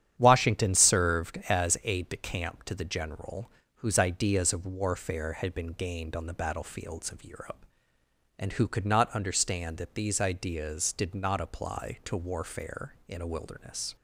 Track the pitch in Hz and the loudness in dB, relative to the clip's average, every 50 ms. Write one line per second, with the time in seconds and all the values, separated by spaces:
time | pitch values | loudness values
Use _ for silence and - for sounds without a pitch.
0 | _ _ _ - 123 123 127 123 - 123 104 - 110 98 95 - - - - 92 | _ _ _ 8 10 10 10 10 8 2 4 4 2 2 6 6 8 8 8 6
1 | 87 85 85 82 82 - - 92 - - 104 90 87 85 85 - - 113 98 92 | 6 4 4 2 0 -4 -10 -10 0 2 2 2 4 2 0 0 0 -2 -2 -2
2 | 85 - - - - - - 92 85 82 - - - - 101 95 90 90 - 87 | -2 -6 -8 -8 -6 -6 -4 -4 -4 -6 -8 -10 -10 -8 -6 -6 -4 -4 -2 -4
3 | 78 78 - - - - - 95 120 - _ _ _ _ _ _ - 113 98 113 | -4 -4 -6 -10 -10 -8 -8 -10 -10 -12 _ _ _ _ _ _ -2 2 4 4
4 | 95 92 90 - 113 101 98 95 90 - - 87 87 95 92 92 98 92 90 - | 4 4 2 2 2 4 4 4 2 2 0 0 -6 -8 -4 -2 0 0 0 -2
5 | - - 82 80 78 80 80 - - 92 - - 82 82 87 - - 87 85 82 | -2 -4 -4 -2 -4 -4 -4 -4 -4 -4 -2 -4 -6 -6 -4 -4 -4 -4 -4 -6
6 | 80 80 82 85 82 82 82 - - 80 78 80 76 - - - - - 82 - | -6 -6 -6 -6 -6 -6 -6 -2 -2 -2 -2 -4 -6 -8 -10 -10 -8 -8 -10 -8
7 | - - - - - - - - - - - - - - _ _ _ _ _ _ | -8 -8 -10 -10 -16 -16 -14 -14 -12 -12 -12 -14 -14 -20 _ _ _ _ _ _
8 | _ _ _ _ _ _ _ - 107 98 - - 113 - - 110 95 104 107 110 | _ _ _ _ _ _ _ -6 -6 -4 2 2 0 2 2 -2 0 4 4 4
9 | 120 - - 110 98 95 - - - - 95 87 87 82 80 78 87 - _ 101 | 4 2 0 -4 -4 0 0 0 0 0 0 -2 -4 -6 -6 -8 -10 -8 _ -4
10 | 107 107 98 - 101 95 90 87 - 92 85 78 76 78 78 80 - - - - | -2 -2 0 2 0 0 0 -2 -4 -4 -4 -4 -4 -6 -4 -2 -2 -2 0 -2
11 | 104 90 95 98 95 95 98 - 85 - - - - 90 - - - - - - | -4 -4 -2 -4 -2 0 0 0 -2 -6 -6 -8 -6 -4 -4 -6 -6 -8 -10 -10
12 | - - 113 95 87 90 90 82 - - - - 80 - - - - 143 - - | -6 -4 -4 -4 -2 -4 -4 -4 -4 -6 -8 -8 -8 -8 -8 -10 -10 -12 -14 -20
13 | - - - 85 85 85 82 78 - - - - - - - - - - - _ | -16 -12 -10 -8 -6 -4 -4 -4 -6 -8 -14 -14 -14 -12 -8 -8 -8 -8 -8 _